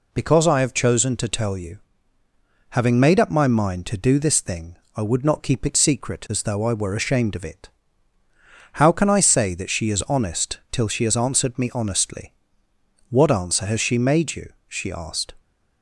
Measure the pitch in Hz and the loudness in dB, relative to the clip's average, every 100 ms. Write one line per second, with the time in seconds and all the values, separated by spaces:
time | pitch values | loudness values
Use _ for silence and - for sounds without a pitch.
0 | _ - - 160 165 139 131 - 123 120 | _ -8 4 4 6 2 0 2 2 2
1 | 131 120 113 - 104 95 85 101 _ _ | 0 -2 -4 -4 -4 -6 -10 -16 _ _
2 | _ _ _ _ _ _ _ - 120 120 | _ _ _ _ _ _ _ 0 2 4
3 | 139 190 - 156 139 113 101 90 87 98 | 6 4 2 2 2 2 0 -4 -6 -2
4 | 123 143 151 - - 87 85 87 _ - | 2 2 2 -2 -4 -8 -10 -20 _ -6
5 | 107 127 151 147 - 131 147 - - 135 | -2 0 0 -2 -2 -2 0 0 2 0
6 | - 90 - 104 - 101 113 113 101 104 | -6 -12 -6 -4 -2 -2 -2 -2 -2 -2
7 | - 131 113 92 82 - - _ _ _ | 0 0 0 -4 -10 -14 -20 _ _ _
8 | _ _ _ _ _ - - - 156 170 | _ _ _ _ _ -20 -20 4 4 4
9 | 202 202 - - 101 87 90 - 113 101 | 2 4 4 2 0 -4 -6 -4 -2 -2
10 | - 139 98 80 - - _ - 107 - | -2 -2 -2 -4 -8 -8 _ -4 -2 0
11 | 113 117 123 135 131 123 123 127 107 92 | 0 0 0 0 -2 -4 -4 -4 -4 -2
12 | - - - _ _ _ _ _ _ _ | -4 -6 -16 _ _ _ _ _ _ _
13 | _ 120 160 110 90 - 98 113 - 120 | _ 2 4 2 0 -4 -2 -2 0 0
14 | 123 160 147 - - _ _ - 98 85 | 2 0 -2 -8 -14 _ _ -10 -8 -10
15 | 82 - - - _ _ _ _ | -10 -8 -10 -14 _ _ _ _